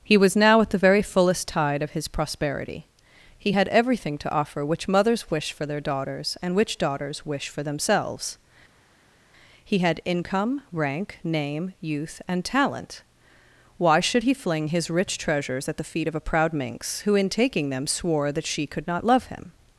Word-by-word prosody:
He 210 - +7
was 195 -2 +6
now 215 +1 +8
at 215 - 0
the 210 - +2
very 195 +2 +7
fullest 185 -3 +2
tide 145 -2 0
of 150 - -4
his 160 -2 -4
prosperity; 150 -2 -5 0.5
he 205 - -1
had 195 -1 +3
everything 220 - +2
to - - -6
offer 150 -1 -2
which 165 +5 -3
mothers 205 +3 +3
wish 155 -2 -2
for 150 - -6
their 145 0 -5
daughters, 140 0 -4
and 180 +1 -2
which 220 +1 +1
daughters 145 -3 -4
wish 145 -2 -5
for 150 - -7
themselves. 150 0 -1 1.3
He 205 -3 0
had 170 -3 +1
income, 190 +9 -1
rank, 155 +4 -4
name, 160 +3 -3
youth, 155 0 -6
and 180 0 -2
talent. 275 +6 -1 0.8
Why 165 -3 +5
should 240 +7 +3
he 275 +4 +3
fling 160 -9 -3
his 170 0 -2
rich 180 +4 0
treasures 145 -3 -2
at 155 - -5
the 160 - -5
feet 160 +1 -4
of 160 - -4
a 155 - -3
proud 160 +1 +1
minx 125 -5 -4
who 205 0 +2
in 195 -1 +2
taking 210 - +1
them 135 +2 -5
swore 145 -3 0
that 160 +1 -5
she 150 -3 -2
could 160 +3 -8
not 175 +3 -3
love 250 +1 +4
him? 180 - -15
165 Hz, 185 wpm, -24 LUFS, 150-195 Hz, 1.3 s, now